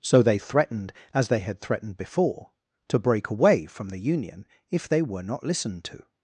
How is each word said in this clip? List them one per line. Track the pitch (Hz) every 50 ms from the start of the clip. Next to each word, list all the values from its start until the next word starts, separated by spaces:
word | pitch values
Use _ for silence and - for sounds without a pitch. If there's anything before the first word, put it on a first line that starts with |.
So | - - - 127
they | 113 117 107
threatened, | 101 - - - 143 151 - 117 107 98 92 - - - _ -
as | 135 127
they | - 120 110
had | 92 104 98 -
threatened | - - 117 98 107 110 95
before, | - 95 - - 180 180 139 - - - _ _ _ _ _ _ _ _
to | - -
break | 123 95 123 117 107 - -
away | 107 104 147 202 190 98 78
from | 82 - - 110 95
the | 95 92
Union | 98 135 175 160 107 82 - 92 104 _ _ _ _ _
if | - 170 -
they | - 160 160
were | 165 117 98 92 90
not | 98 123 - -
listened | 143 180 - - 113 92 85 -
to. | - - - - _ _ _